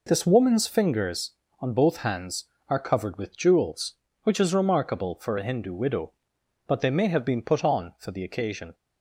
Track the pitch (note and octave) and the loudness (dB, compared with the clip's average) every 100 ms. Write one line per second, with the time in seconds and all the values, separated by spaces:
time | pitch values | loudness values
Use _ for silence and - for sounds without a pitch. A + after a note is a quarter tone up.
0 | - E3+ - G#3+ B3+ A3+ - - G3 A2 | 0 0 6 6 6 2 2 0 2 0
1 | F#2 E2+ - _ _ _ C3 A2+ D#3 - | -2 -4 -10 _ _ _ -2 2 2 2
2 | A#2 F#2 F#2 - - _ _ C3+ - B2+ | -4 -4 -8 -10 -12 _ _ -4 0 0
3 | G#2+ F2+ G2 - F3 F3+ F2+ - - _ | 0 -6 -10 0 2 4 2 -6 -10 _
4 | _ _ - G3+ F#3 F#3+ F#3+ E3+ C3+ G#2+ | _ _ -2 0 0 2 2 0 0 -4
5 | F#2 E2+ - G2+ G2+ B2+ F#2+ F2+ C3 G#2+ | -4 -6 -4 -4 -4 -6 -6 -4 -2 -2
6 | D#2+ _ _ _ _ _ - A2 C3+ C#3+ | -6 _ _ _ _ _ -4 -2 0 0
7 | G#3+ E3 B2+ A#2+ - D3+ D3+ C3 F2 _ | 0 0 0 -2 0 0 2 -2 -6 _
8 | - F#2+ F#2 - A2 G2 E2+ - _ _ | -12 -8 -8 -6 -6 -6 -12 -18 _ _